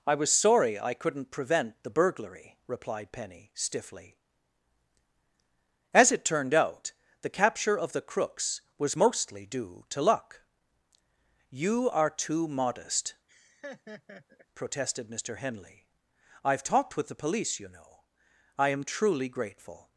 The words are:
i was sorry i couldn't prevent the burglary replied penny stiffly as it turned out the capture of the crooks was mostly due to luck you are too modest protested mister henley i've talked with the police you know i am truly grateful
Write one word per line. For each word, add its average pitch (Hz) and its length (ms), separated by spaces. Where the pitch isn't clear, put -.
i 147 100
was 147 160
sorry 165 480
i 120 160
couldn't 143 340
prevent 135 540
the 123 80
burglary 107 720
replied 110 480
penny 101 420
stiffly 101 640
as 247 160
it - 140
turned 143 300
out 127 400
the - 160
capture 208 420
of 156 140
the 143 80
crooks - 640
was 143 180
mostly 151 540
due 101 420
to 139 140
luck - 400
you 220 400
are 156 220
too 160 360
modest 127 680
protested 127 520
mister 113 280
henley 104 500
i've 135 200
talked 262 320
with 147 100
the - 160
police 170 380
you 98 80
know 87 340
i 139 120
am 139 120
truly 143 460
grateful 104 680